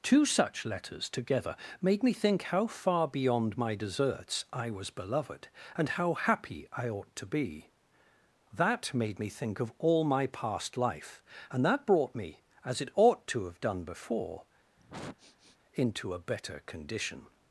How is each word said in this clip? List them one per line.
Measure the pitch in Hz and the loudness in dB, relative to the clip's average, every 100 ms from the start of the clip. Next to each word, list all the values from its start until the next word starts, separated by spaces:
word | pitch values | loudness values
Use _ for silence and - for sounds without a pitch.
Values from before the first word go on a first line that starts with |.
Two | - 277 | 8 6
such | 294 - 107 - | 8 4 2 0
letters | 113 95 - 85 - | -6 -6 -8 -8 -6
together | - 120 131 - - - - | -6 0 0 0 -8 -12 -2
made | 185 202 | 2 4
me | 254 | 2
think | - 208 190 | 4 4 4
how | - 185 | 2 0
far | 226 - - 175 156 | 0 0 2 2 2
beyond | 139 131 120 113 | 2 2 4 2
my | 107 117 | 0 -2
deserts | 104 107 90 139 - - - - | -2 -4 0 0 0 -6 -8 -6
I | 127 117 | -6 -6
was | 98 95 | -6 -10
beloved | - 95 135 135 71 - - - - | -10 -4 -4 -4 -12 -16 -18 -10 -2
and | 151 | 0
how | - 175 | 0 0
happy | 165 - 220 - 78 - | 0 2 0 -2 -12 -10
I | - 120 | -6 -4
ought | 101 - - | -6 -8 -12
to | 95 | -4
be. | 151 113 78 - _ _ _ _ _ _ _ _ | -2 -2 -6 -16 _ _ _ _ _ _ _ _
That | 110 180 233 - | 0 2 2 -2
made | 127 110 98 | -2 -2 -2
me | 107 | -8
think | - 113 98 | -4 -6 -4
of | 113 - | -6 0
all | 165 165 | 4 4
my | 156 135 | 4 2
past | 139 - 117 95 - | 0 -2 -4 -2 -4
life; | - 120 76 - - _ - - | -2 -2 -2 -14 -20 _ -20 -6
and | 127 147 | 2 2
that | 277 | 2
brought | - 180 127 117 | 4 4 4 -4
me, | 85 - _ _ | -8 -12 _ _
as | 127 127 | -6 -6
it | 139 - | -2 6
ought | 226 - - | 6 6 -4
to | 120 | -4
have | 90 82 | -4 -4
done | 117 92 | -4 -2
before, | 82 85 - - 85 82 - _ _ _ _ - - - - _ - _ _ | -6 -12 -6 -4 -4 -10 -16 _ _ _ _ -12 -12 -14 -20 _ -20 _ _
into | - 123 - 101 | -2 0 -2 -8
a | 87 | -8
better | 82 107 - 76 | -4 -6 -6 -12
condition. | - 85 76 110 - 65 65 _ _ | -12 -12 -8 -6 -6 -8 -18 _ _